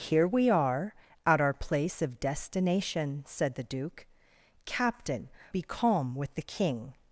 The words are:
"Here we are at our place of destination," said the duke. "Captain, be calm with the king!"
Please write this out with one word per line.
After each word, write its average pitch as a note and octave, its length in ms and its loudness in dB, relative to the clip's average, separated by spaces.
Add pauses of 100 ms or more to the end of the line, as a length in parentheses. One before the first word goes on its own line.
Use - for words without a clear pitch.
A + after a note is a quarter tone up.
"Here E3+ 180 6
we B3 220 4
are F3+ 460 2 (320)
at D#3+ 120 6
our C#3+ 140 2
place - 480 -2
of B2+ 180 -4
destination," E3+ 1080 -2
said C#3 260 -2
the C3 100 -10
duke. C3 440 -8 (580)
"Captain, - 640 -4 (220)
be F#3 120 -2
calm D#3+ 500 0
with C#3 220 -6
the D#3 80 -6
king!" C3 500 -4 (180)